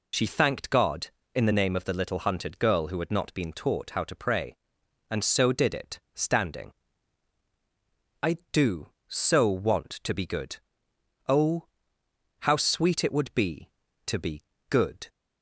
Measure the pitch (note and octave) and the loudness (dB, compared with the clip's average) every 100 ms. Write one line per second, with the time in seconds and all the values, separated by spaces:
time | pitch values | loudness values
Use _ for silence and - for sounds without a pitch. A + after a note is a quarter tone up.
0 | _ - A2 - D3 C3 - B2+ F#2+ D#2 | _ -2 -2 2 0 0 0 2 2 -2
1 | - _ _ C3 A2 G#2 F#2+ F#2 - F2+ | -10 _ _ 0 2 4 2 0 -2 -4
2 | F#2 F#2 G#2 F#2 D#2+ - A2+ F2+ D#2 F2+ | -2 -2 -2 -2 -8 0 2 2 0 -4
3 | E2+ G#2 - - E2 - C#3+ F#2+ - F#2+ | -2 -2 -2 -6 -8 -4 -2 -2 -4 -6
4 | E2 - - G#2+ C2 - _ _ _ _ | -6 -6 -2 -2 -4 -12 _ _ _ _
5 | _ G#2+ - - B2+ B2+ B2+ - - - | _ -4 0 2 2 4 0 -2 -10 -18
6 | _ - - A#2 F2+ C#2+ G#1 _ _ _ | _ -8 0 0 0 -8 -14 _ _ _
7 | _ _ _ _ _ _ _ _ _ _ | _ _ _ _ _ _ _ _ _ _
8 | _ _ D#3 E3+ _ D#3 C3 E2+ C#2 _ | _ _ -4 -4 _ 2 2 0 -10 _
9 | _ - - D#3+ A2 F#2+ G#2 F#2 C#2+ - | _ -6 2 4 4 2 2 0 -2 -10
10 | - F#2 F2 E2 C2+ - _ _ _ _ | -6 -4 -2 -4 -6 -14 _ _ _ _
11 | _ _ - C#3+ D#3 E3+ _ _ _ _ | _ _ 0 2 2 0 _ _ _ _
12 | _ _ _ _ - D3+ - - F3 E3+ | _ _ _ _ 0 2 0 2 2 2
13 | - D3 C3+ - F#2+ D2+ - _ _ _ | 0 0 0 0 0 -4 -16 _ _ _
14 | - G2 E2+ D2+ _ _ _ C3 D#2+ - | -6 -4 -4 -6 _ _ _ 2 2 -2
15 | - _ _ _ | -20 _ _ _